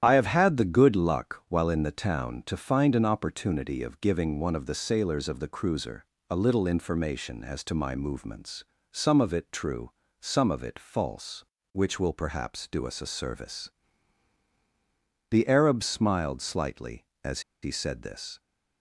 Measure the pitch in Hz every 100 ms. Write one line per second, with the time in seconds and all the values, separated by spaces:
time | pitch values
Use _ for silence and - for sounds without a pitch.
0 | 117 135 101 160 196 135 98 98 135 101
1 | 85 71 - - _ 85 82 80 76 -
2 | 107 76 60 60 - 95 - 131 143 120
3 | 110 107 82 - 107 76 67 64 60 -
4 | 101 87 80 73 85 80 67 73 - 110
5 | 98 73 71 65 76 - 95 76 62 55
6 | _ _ _ 90 113 123 90 87 - 82
7 | 78 65 - 58 60 69 - 82 67 65
8 | 71 69 55 55 - - - _ _ -
9 | - 147 107 85 - - 80 62 60 _
10 | _ _ - - 123 67 60 - - 120
11 | 73 50 - - _ _ _ 95 95 -
12 | 90 - 76 78 58 - - 80 60 -
13 | 65 - 64 57 - - - _ _ _
14 | _ _ _ _ _ _ _ _ _ _
15 | _ _ _ 113 - 135 151 123 - -
16 | 107 92 76 67 - 92 71 - 58 58
17 | _ _ 69 67 - _ 71 - 78 60
18 | 50 50 - - _ _ _ _